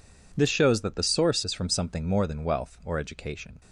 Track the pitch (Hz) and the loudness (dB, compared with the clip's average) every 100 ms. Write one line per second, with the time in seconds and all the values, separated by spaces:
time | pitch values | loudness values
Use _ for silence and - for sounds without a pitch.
0 | - - - - 143 - 143 110 101 - | -20 -20 -12 0 2 4 4 4 0 -2
1 | - - 165 - 92 - 90 - 87 82 | 0 2 2 2 -4 -4 -2 0 -2 -2
2 | 80 98 90 76 80 71 62 - 87 80 | 0 2 0 -2 0 0 -2 -12 -4 -4
3 | 73 - 78 71 - - - | -4 -8 -10 -10 -12 -18 -20